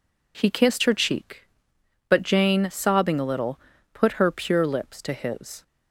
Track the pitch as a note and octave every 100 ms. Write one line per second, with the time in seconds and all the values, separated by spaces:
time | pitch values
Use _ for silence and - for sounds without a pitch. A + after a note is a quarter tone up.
0 | _ _ _ - G#3 - B3 - - G#3
1 | - C#3+ _ - _ _ _ _ _ _
2 | _ F3+ F#3 F#3+ G3 F#3+ G3 - G3+ G3
3 | F#3 D3+ C3+ C3 A#2+ C#3 _ _ _ -
4 | A3 - F3+ - - F3 D#3 C3 - -
5 | - C3+ B2+ A2 - - _ _ _